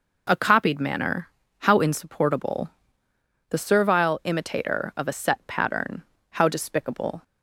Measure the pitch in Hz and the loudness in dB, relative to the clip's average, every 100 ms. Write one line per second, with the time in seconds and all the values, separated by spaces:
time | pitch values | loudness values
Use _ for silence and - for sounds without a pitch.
0 | _ _ - 185 - 214 170 143 139 - | _ _ -2 0 4 4 4 -2 -2 -2
1 | - - 175 _ _ _ - 208 156 - | -2 -4 -8 _ _ _ 2 4 4 -2
2 | 160 - 147 139 - - 165 _ _ _ | -8 -2 0 0 -4 -6 -8 _ _ _
3 | _ _ _ _ _ 165 - 208 208 175 | _ _ _ _ _ -6 2 4 4 4
4 | 170 156 175 165 - - - - - - | 2 0 -2 -4 -4 -6 -4 -4 -4 -6
5 | 139 - - - - - - - 50 - | -6 -4 -4 -4 -4 -4 -2 -2 -6 -10
6 | _ _ _ - 160 156 - 151 - 123 | _ _ _ 2 2 2 -4 -4 -4 -6
7 | - 170 _ _ | -6 -8 _ _